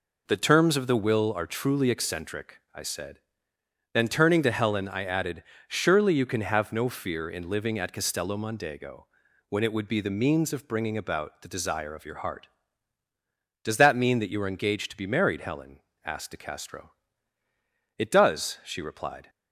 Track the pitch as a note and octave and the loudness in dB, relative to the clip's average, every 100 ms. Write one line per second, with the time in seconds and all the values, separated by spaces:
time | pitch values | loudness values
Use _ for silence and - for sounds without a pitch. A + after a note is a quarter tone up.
0 | _ _ - G#2 - D#3 E3 C#3+ B2+ B2 | _ _ -2 -2 6 6 6 2 0 2
1 | G#2 A2 G#2+ F#2 E2 - C#3 C#3+ C3 A2+ | 4 2 2 -2 -8 -4 -2 2 2 0
2 | - D#2+ D#2 D2+ - - _ D#2 D2 - | -2 -6 -8 -12 -14 -20 _ -12 -10 -10
3 | C#2+ C#2+ _ _ _ _ _ _ _ A#2 | -12 -16 _ _ _ _ _ _ _ 2
4 | A2+ - D#3+ E3+ C3+ - A2+ G#2 G2 F#2+ | 2 4 6 6 4 2 2 0 -4 -6
5 | F#2+ F#2 F2+ D#2+ _ - _ - - G3 | -4 -2 -2 -8 _ -20 _ 0 4 6
6 | G#3 D3+ B2+ A#2 F#2+ G#2+ G#2 A2 B2 - | 6 2 0 -2 0 0 0 -2 -2 -4
7 | G2 D#2+ D#2+ F2+ F2 G#2 A2+ A2 F2+ - | -6 -6 -6 -8 -4 -4 -2 -4 -6 -4
8 | - - F2+ G#2 A2 A2 E2+ C#2+ C#2 B1+ | -4 -2 -4 -4 -6 -8 -8 -10 -14 -16
9 | _ _ _ _ _ G#2 A2+ A2 G#2 A2 | _ _ _ _ _ 0 0 0 -2 -2
10 | G2+ G2 C3 D#3+ D#3 C#3+ _ A2 A2+ A2 | 0 0 2 2 2 -4 _ -4 -2 -4
11 | F#2+ D#2 D2+ _ F2 F#2+ F2+ D#2+ D2+ D#2 | -4 -4 -4 _ -10 -6 -4 -4 -6 -12
12 | D#2 D2+ F2+ C#2+ _ _ _ _ _ _ | -14 -8 -8 -8 _ _ _ _ _ _
13 | _ _ _ _ _ _ - G#2+ C#3+ B2 | _ _ _ _ _ _ -4 6 6 8
14 | B2 B2 G#2 G#2 G2 F#2+ G#2+ G#2 - - | 2 2 0 -2 -4 -2 -2 -2 -6 -8
15 | F#2+ C#3 F3+ D#2+ - D2+ C2+ C#2 _ _ | -4 0 0 -2 -8 -10 -12 -20 _ _
16 | - D#2 - - - D2 - - - _ | -10 -10 -10 -14 -12 -12 -12 -16 -18 _
17 | _ _ _ _ _ _ _ _ _ - | _ _ _ _ _ _ _ _ _ -6
18 | A2 F#3 G3+ D#2 - - - - D2+ - | 2 6 4 2 -8 -10 -12 -10 -10 -8
19 | C#2 C2+ C#2 _ _ | -10 -10 -20 _ _